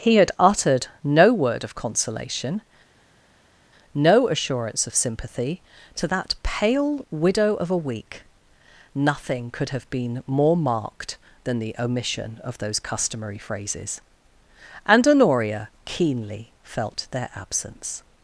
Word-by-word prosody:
He 230 -1 +5
had 190 -5 +7
uttered 170 -9 +5 0.2
no 155 +8 +8
word 245 - 0
of - - -10
consolation, 215 +2 -3 1.3
no 170 - +6
assurance 125 -8 -1
of 120 - -11
sympathy, 125 +6 -1 0.3
to 175 - -3
that 185 +2 -1
pale 280 +5 0
widow 195 +7 +2
of 175 - -4
a 185 - +1
week; 130 -10 -8 0.7
nothing 140 -4 -1
could 140 -3 -5
have 130 -5 -7
been 125 -1 -5
more 145 +5 +3
marked 120 -8 -3 0.3
than 125 -2 -2
the 110 0 -7
omission 120 -2 -4
of 125 -1 -9
those 105 +2 -2
customary 110 -2 -4
phrases, 105 -2 -7 0.8
and 225 +7 +7
Honoria 120 - +4 0.2
keenly 115 - -3
felt - - -6
their - - -5
absence. - - -5
135 Hz, 120 wpm, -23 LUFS, 115-180 Hz, 1.3 s, no